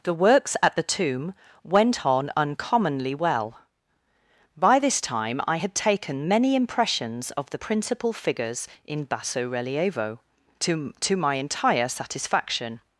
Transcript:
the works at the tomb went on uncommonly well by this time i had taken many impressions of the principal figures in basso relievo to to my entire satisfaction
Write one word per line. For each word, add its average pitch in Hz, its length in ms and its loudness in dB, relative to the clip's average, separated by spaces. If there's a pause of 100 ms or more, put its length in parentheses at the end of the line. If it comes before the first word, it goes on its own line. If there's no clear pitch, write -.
the 175 120 -2
works 214 480 4
at 175 120 2
the - 140 -2
tomb 151 460 -2 (280)
went 208 440 4
on 135 280 2
uncommonly 147 760 0
well 139 460 -2 (1000)
by 214 220 6
this 269 200 2
time 117 460 -2
i 165 120 0
had 175 200 -4
taken 156 540 0
many 247 260 4
impressions 135 800 -2
of - 180 -6
the 143 80 -8
principal 226 560 -2
figures 120 560 -4 (160)
in 151 200 -6
basso 123 460 -4
relievo 123 680 -2 (420)
to 160 400 -2
to - 160 0
my 147 200 0
entire 139 520 0
satisfaction - 920 -4 (200)